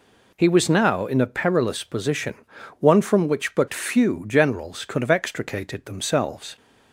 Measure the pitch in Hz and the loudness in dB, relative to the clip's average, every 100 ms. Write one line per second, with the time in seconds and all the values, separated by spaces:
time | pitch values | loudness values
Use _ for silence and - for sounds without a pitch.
0 | _ _ _ _ 175 175 160 165 214 92 | _ _ _ _ 4 4 4 2 4 0
1 | 107 135 127 - 180 180 113 - - 110 | 0 0 0 0 0 2 0 -4 -8 -4
2 | 107 143 - - _ - - - 143 190 | -4 -4 -6 -12 _ -20 -20 2 4 4
3 | 196 202 160 143 - - 135 - - 247 | 4 0 2 -2 -2 -2 -2 -4 -2 2
4 | 226 85 104 135 151 98 82 - - 135 | 2 0 0 2 2 0 -8 -14 -8 -6
5 | 120 175 - - - 101 95 98 - 95 | 0 0 0 -10 -8 -8 -8 -12 -12 -10
6 | - 147 92 98 - - _ _ _ | -2 -2 -2 -8 -18 -20 _ _ _